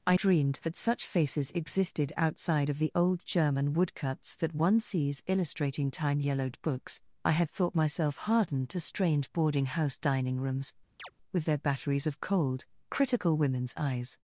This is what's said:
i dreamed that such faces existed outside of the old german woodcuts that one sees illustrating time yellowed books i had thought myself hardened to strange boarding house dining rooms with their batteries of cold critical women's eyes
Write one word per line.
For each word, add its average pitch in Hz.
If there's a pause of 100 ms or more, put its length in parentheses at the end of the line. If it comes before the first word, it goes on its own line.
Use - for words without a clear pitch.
i 180
dreamed 165
that 165
such -
faces 151
existed 160
outside 156
of 143
the 156
old 180
german 143
woodcuts 151
that 160
one 180
sees 143
illustrating 147
time 147
yellowed 135
books - (240)
i 165
had 165
thought -
myself 156
hardened 175
to 175
strange 156
boarding 147
house 143
dining 131
rooms 135 (580)
with 160
their 151
batteries 139
of 147
cold 139 (260)
critical 180
women's 131
eyes 127 (180)